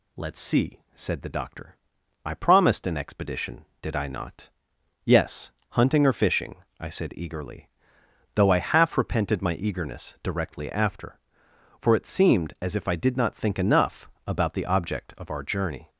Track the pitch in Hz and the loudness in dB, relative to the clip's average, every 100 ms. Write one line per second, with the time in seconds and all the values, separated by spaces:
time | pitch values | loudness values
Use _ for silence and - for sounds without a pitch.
0 | _ - 80 - - 143 82 - _ - | _ -10 -8 -6 -2 0 0 -8 _ -12
1 | - 78 78 71 64 - 82 _ _ _ | -6 -6 -4 -8 -8 -14 -20 _ _ _
2 | _ _ - 80 - 190 165 - 95 78 | _ _ -10 -4 4 6 6 2 -2 -4
3 | 71 - 78 65 - 58 - _ 78 73 | -6 -10 -8 -8 -8 -12 -20 _ -6 -6
4 | 71 62 58 - - _ _ _ _ _ | -6 -8 -10 -14 -20 _ _ _ _ _
5 | - 117 - - - _ _ - 127 151 | 6 6 6 -6 -10 _ _ 2 2 4
6 | 143 - 95 - 55 - _ _ 82 - | 2 2 0 0 -6 -16 _ _ -10 -6
7 | 82 - 85 78 65 52 _ _ _ _ | -8 -8 -8 -8 -10 -14 _ _ _ _
8 | _ _ _ - 98 90 - 160 165 - | _ _ _ 4 4 4 4 4 6 4
9 | - 117 104 98 95 85 104 90 76 57 | 0 0 0 0 -2 -2 -4 -4 -6 -8
10 | - - 98 82 80 - 73 101 107 - | -12 -8 -6 -4 -6 -6 -8 -2 -2 -4
11 | - - _ _ _ _ _ _ - 110 | -18 -18 _ _ _ _ _ _ 2 2
12 | - - 190 107 80 - 90 95 - 87 | 0 2 4 4 0 -6 -4 -2 -2 0
13 | 127 127 117 - 107 95 95 151 95 - | 0 0 -2 -2 -4 0 2 2 0 -4
14 | - _ - 92 82 - - 95 82 65 | -20 _ -8 -2 -2 -2 -2 -2 -2 -8
15 | - - 90 73 71 98 92 71 - | -10 -16 -10 -8 -6 -4 -4 -6 -14